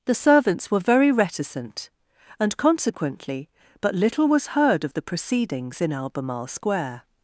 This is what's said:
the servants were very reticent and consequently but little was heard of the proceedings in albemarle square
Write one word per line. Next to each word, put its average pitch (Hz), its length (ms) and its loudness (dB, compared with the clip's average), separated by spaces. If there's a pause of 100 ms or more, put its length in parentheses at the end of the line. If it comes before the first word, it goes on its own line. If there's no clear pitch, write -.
the 247 100 0
servants 285 560 4
were 202 80 2
very 254 320 4
reticent 151 800 -4 (480)
and 214 180 0
consequently 147 920 -2 (320)
but 202 120 0
little 226 360 2
was 294 300 0
heard 240 280 2
of - 80 -6
the 156 80 -4
proceedings 147 800 -4
in 160 100 0
albemarle 131 560 -6
square 147 560 -4 (200)